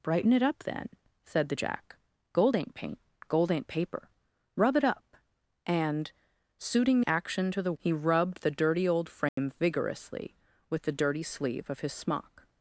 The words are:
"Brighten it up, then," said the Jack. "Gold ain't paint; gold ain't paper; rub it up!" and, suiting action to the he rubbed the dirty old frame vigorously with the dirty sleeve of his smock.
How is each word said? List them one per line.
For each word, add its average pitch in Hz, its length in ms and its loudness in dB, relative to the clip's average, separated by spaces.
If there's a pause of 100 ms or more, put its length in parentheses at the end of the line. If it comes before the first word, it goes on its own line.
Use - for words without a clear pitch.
"Brighten 170 300 4
it 247 100 6
up, 285 200 -2
then," - 260 -6 (360)
said 147 240 0
the 143 60 -2
Jack. - 400 -8 (360)
"Gold 226 240 4
ain't - 200 -4
paint; - 240 -10 (300)
gold 165 220 2
ain't 160 160 0
paper; - 420 -6 (480)
rub 254 200 4
it 285 80 2
up!" - 320 -4 (480)
and, 156 460 0 (480)
suiting 247 480 2
action 185 440 -2
to 190 120 -4
the 180 160 -2
he 170 140 0
rubbed 165 480 0
the 151 100 0
dirty 160 360 0
old 170 220 0
frame - 400 -2
vigorously - 840 -4 (340)
with 160 140 -2
the 156 80 0
dirty 143 320 0
sleeve 135 460 -4
of 139 120 -6
his 143 120 -4
smock. - 540 -6 (140)